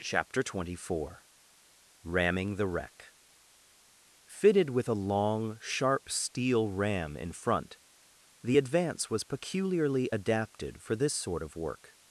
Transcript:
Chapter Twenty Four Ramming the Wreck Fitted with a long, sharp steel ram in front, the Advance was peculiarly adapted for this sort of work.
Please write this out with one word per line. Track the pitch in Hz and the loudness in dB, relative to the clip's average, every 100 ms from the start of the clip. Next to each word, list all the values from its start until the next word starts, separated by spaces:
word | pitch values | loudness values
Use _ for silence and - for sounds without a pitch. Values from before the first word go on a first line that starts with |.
Chapter | - 92 80 127 | 0 -2 0 -2
Twenty | - 98 87 | -2 -4 -6
Four | 90 - 85 71 - - _ - - - - - - | -8 -4 -4 -4 -10 -20 _ -20 -20 -20 -20 -20 -16
Ramming | 82 87 87 92 98 | -2 2 2 2 -2
the | 98 | -2
Wreck | 101 85 - - - - _ - _ - _ _ - - _ - | -2 -2 -6 -16 -20 -20 _ -20 _ -20 _ _ -20 -20 _ -20
Fitted | - - 202 196 151 | -20 4 6 6 4
with | 123 120 | 0 0
a | |
long, | 107 98 101 104 110 110 113 | 0 2 2 2 2 -2 -6
sharp | - - 131 135 - | -6 0 2 0 -2
steel | - - - 127 120 107 | -4 -4 -2 2 2 2
ram | 95 101 95 78 | 0 0 0 -4
in | 71 85 | -6 -8
front, | - - 95 - - - - _ _ _ _ | -4 0 0 -2 -18 -20 -20 _ _ _ _
the | 113 139 | 2 2
Advance | 131 165 170 107 - | 4 0 0 -4 -4
was | 110 | -4
peculiarly | - 139 - 190 190 180 147 135 127 | -4 -8 -4 -2 0 0 2 2 0
adapted | 110 92 110 110 - 69 - | -2 0 0 0 -8 -10 -10
for | - | -6
this | 113 147 | 0 0
sort | - - 82 | 0 -4 -4
of | 78 | -4
work. | 82 80 - - - - | -6 -6 -6 -14 -20 -20